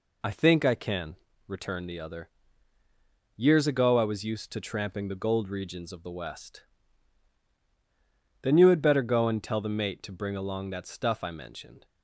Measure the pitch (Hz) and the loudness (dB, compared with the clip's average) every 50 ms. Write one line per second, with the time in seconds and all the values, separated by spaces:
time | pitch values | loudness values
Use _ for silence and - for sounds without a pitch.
0 | _ _ _ _ - 101 - - - 165 165 156 - 135 120 - - - 104 90 | _ _ _ _ -8 -8 -4 4 6 6 6 6 4 2 0 0 -2 -4 -4 -4
1 | 82 78 85 _ _ _ _ _ _ - 98 - - - 92 90 90 87 87 82 | -4 -8 -12 _ _ _ _ _ _ -12 -10 -8 -6 -8 -6 -6 -6 -8 -8 -10
2 | 80 82 85 85 82 _ _ _ _ _ _ _ _ _ _ _ _ _ _ _ | -10 -10 -10 -12 -14 _ _ _ _ _ _ _ _ _ _ _ _ _ _ _
3 | _ _ _ _ _ _ _ - 113 143 156 156 139 147 131 127 127 123 123 120 | _ _ _ _ _ _ _ 0 4 4 4 6 4 2 0 2 4 4 4 4
4 | 110 104 107 98 95 110 110 107 - - - 107 - - - 107 104 101 - 104 | 2 2 -2 -4 -4 -6 -6 -6 -8 -10 -10 -10 -8 -6 -6 -4 -4 -4 -4 -6
5 | 101 98 98 92 - 110 117 113 107 95 101 98 98 87 92 90 87 87 95 85 | -6 -6 -6 -4 0 0 0 0 0 -2 -6 -6 -6 -8 -8 -12 -10 -12 -12 -12
6 | 85 90 87 90 87 78 73 - - - _ - _ _ _ _ _ _ _ _ | -12 -10 -10 -8 -8 -8 -10 -12 -18 -20 _ -20 _ _ _ _ _ _ _ _
7 | _ _ _ _ _ _ _ _ _ _ _ _ _ _ _ _ _ _ _ _ | _ _ _ _ _ _ _ _ _ _ _ _ _ _ _ _ _ _ _ _
8 | _ _ _ _ _ _ _ _ - 131 143 170 180 180 180 160 135 151 143 139 | _ _ _ _ _ _ _ _ 0 4 8 8 8 8 8 6 4 2 2 2
9 | 123 113 120 117 117 113 113 107 - - 113 107 101 107 107 107 104 101 87 - | 2 2 2 2 2 2 0 -2 -2 -2 -4 -4 -2 -2 -2 -2 -2 -4 -4 -8
10 | - - 95 87 104 101 101 98 98 98 95 95 98 98 95 90 - - - - | -14 -16 -10 -8 -6 -6 -4 -4 -6 -6 -6 -6 -6 -6 -8 -8 -10 -12 -10 -4
11 | - 117 113 - - 87 82 78 65 57 58 - - - 57 67 _ _ _ _ | -2 -2 -2 -2 -6 -10 -10 -12 -14 -14 -16 -18 -20 -20 -20 -20 _ _ _ _